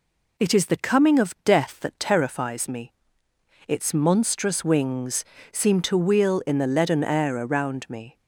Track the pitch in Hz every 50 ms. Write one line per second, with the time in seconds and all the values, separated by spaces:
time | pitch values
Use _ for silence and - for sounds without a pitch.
0 | _ _ _ _ _ _ _ _ 214 170 - 202 175 - 175 - - - - 269
1 | 294 311 302 269 214 175 - _ _ - 202 160 127 - - _ - 135 _ _
2 | - - 208 180 139 123 - - 127 120 120 123 - - 127 120 117 - _ _
3 | _ _ _ _ _ _ _ _ _ _ _ _ _ - 151 - - - - 151
4 | 147 165 185 214 226 - - - - 202 180 - - 160 160 147 135 131 127 127
5 | 123 127 - - - _ - - - - - - - 214 196 185 175 - 202 185
6 | 170 185 208 208 202 190 185 185 - - 143 139 139 131 131 156 170 170 170 147
7 | 147 - 151 156 151 143 127 120 120 120 143 143 143 139 131 131 - - 127 113
8 | 110 123 _ _ _